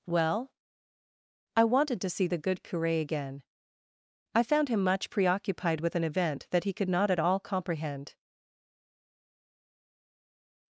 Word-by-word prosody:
"Well?" 170 Hz, +10 st, 0 dB, 1.0 s
"I 225 Hz, -, +7 dB
wanted 250 Hz, -1 st, +2 dB
to 190 Hz, -, -1 dB
see 185 Hz, +2 st, 0 dB
the 175 Hz, -1 st, -1 dB
good 185 Hz, +4 st, -2 dB
curé 165 Hz, -2 st, -1 dB
again. 140 Hz, -3 st, -5 dB, 0.9 s
I 230 Hz, -, +5 dB
found 300 Hz, +5 st, +2 dB
him 220 Hz, -6 st, +1 dB
much 190 Hz, +1 st, 0 dB
preoccupied 180 Hz, -3 st, +1 dB
with 170 Hz, +2 st, -2 dB
an 170 Hz, -, +1 dB
event 160 Hz, -2 st, -1 dB
that 175 Hz, -1 st, +1 dB
he 195 Hz, -1 st, -2 dB
could 190 Hz, 0 st, -2 dB
not 190 Hz, +2 st, +2 dB
at 180 Hz, -, +2 dB
all 180 Hz, +4 st, +3 dB
comprehend. 160 Hz, -8 st, -5 dB
180 Hz, 135 wpm, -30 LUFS, 165-200 Hz, 1.0 s, I